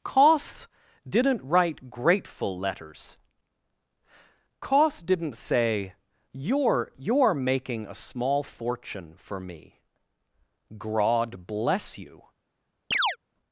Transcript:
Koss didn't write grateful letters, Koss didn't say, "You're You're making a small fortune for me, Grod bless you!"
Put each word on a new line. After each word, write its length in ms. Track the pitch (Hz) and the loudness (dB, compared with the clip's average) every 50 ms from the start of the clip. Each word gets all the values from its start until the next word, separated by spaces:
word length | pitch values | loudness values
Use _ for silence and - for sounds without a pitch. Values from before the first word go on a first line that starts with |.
| _ | _
Koss 640 | - - 269 277 311 320 285 - - - - - _ _ _ _ _ _ _ _ | 0 4 6 8 8 6 4 0 -6 -8 -10 -12 _ _ _ _ _ _ _ _
didn't 360 | 131 135 220 254 269 262 - - | 0 2 2 4 4 2 0 0
write 480 | 131 160 180 175 170 151 - - 127 | 2 2 4 4 2 -2 -8 -14 -14
grateful 680 | - 123 123 160 185 196 - - - - 120 101 92 | -10 0 2 2 2 2 0 -10 -8 -4 -2 -2 -2
letters, 600 | 90 95 98 90 - 82 78 78 - - - - _ _ _ _ _ _ _ _ _ _ _ _ _ _ _ _ _ _ _ _ - - _ _ _ _ _ _ _ | -2 -2 -4 -4 -6 -12 -16 -16 -16 -16 -16 -18 _ _ _ _ _ _ _ _ _ _ _ _ _ _ _ _ _ _ _ _ -20 -20 _ _ _ _ _ _ _
Koss 440 | - - 269 277 311 302 - - 170 | -4 2 4 4 4 4 0 -6 -2
didn't 320 | 160 185 165 170 151 123 | -2 0 0 0 -6 -6
say, 580 | - - - 139 123 117 113 110 104 98 95 - _ _ _ _ _ _ _ | -8 -4 0 2 2 2 2 0 -2 -4 -6 -10 _ _ _ _ _ _ _
"You're 600 | - 135 135 175 262 294 285 233 160 123 120 - _ - | -12 -8 -4 -2 0 2 2 2 2 2 0 -4 _ -8
You're 340 | 135 185 240 285 269 220 | -4 0 2 4 4 4
making 540 | 170 143 127 131 131 131 _ - 120 110 110 | 4 2 2 0 0 0 _ -4 -6 -6 -6
a 80 | - 92 | -8 -10
small 480 | - - - - 123 123 135 139 143 | -12 -12 -10 -6 -2 0 0 0 0
fortune 760 | 147 - - - 117 120 120 120 - - - 101 87 78 85 | -2 -4 -12 -6 -4 -4 -4 -4 -8 -10 -10 -10 -10 -12 -18
for 220 | - _ - 104 95 | -20 _ -8 -8 -8
me, 440 | 92 90 87 78 - - _ _ _ _ _ _ _ _ _ _ _ _ _ _ _ _ _ _ _ _ 113 | -6 -8 -12 -12 -16 -20 _ _ _ _ _ _ _ _ _ _ _ _ _ _ _ _ _ _ _ _ -14
Grod 720 | 101 104 107 107 110 104 113 117 117 117 117 107 95 90 | -8 -6 -2 0 2 2 4 2 2 0 -2 -6 -14 -10
bless 500 | 101 104 104 113 135 170 202 - - - | -6 -4 -2 0 0 0 0 -2 -8 -10
you!" 280 | - 90 71 76 80 - _ _ _ _ _ _ _ _ _ _ _ _ _ - - 1077 855 - _ _ _ _ _ _ _ | -12 -14 -16 -18 -20 -20 _ _ _ _ _ _ _ _ _ _ _ _ _ 0 0 0 0 -2 _ _ _ _ _ _ _